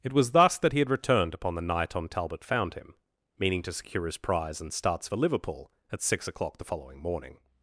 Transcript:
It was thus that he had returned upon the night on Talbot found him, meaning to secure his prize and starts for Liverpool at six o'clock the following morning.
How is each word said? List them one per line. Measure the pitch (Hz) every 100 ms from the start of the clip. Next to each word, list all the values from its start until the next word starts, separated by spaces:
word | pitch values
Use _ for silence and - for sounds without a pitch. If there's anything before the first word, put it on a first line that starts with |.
It | 127
was | 135 120
thus | 156 175 -
that | 160
he | 139
had | 135
returned | 135 - 120 82
upon | - 92
the | 85
night | 85 85 82
on | 92 82
Talbot | - 82 82
found | - 123 87
him, | - - - _ _ _ _
meaning | 95 90
to | 87
secure | 85 - 98
his | 85 -
prize | - 87 78 78
and | 80
starts | - 95 85
for | - 104
Liverpool | 165 120 - 71 - _ _
at | 104
six | - 107 -
o'clock | - 78 -
the |
following | - 80 67 67
morning. | 82 85 65 78 _ _